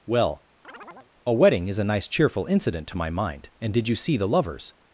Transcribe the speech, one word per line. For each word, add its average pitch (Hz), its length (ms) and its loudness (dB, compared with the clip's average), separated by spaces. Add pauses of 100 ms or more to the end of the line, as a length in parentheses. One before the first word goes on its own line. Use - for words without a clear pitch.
"Well, 104 360 0 (840)
a 123 60 2
wedding 117 340 4
is 98 140 -2
a 104 40 0
nice 104 220 0
cheerful 120 400 0
incident 101 420 0
to - 80 -10
my 82 140 -2
mind, 85 400 -6 (120)
and 110 100 -2
did 110 160 0
you 117 80 0
see 147 220 0
the 98 100 0
lovers?" 117 460 -2 (200)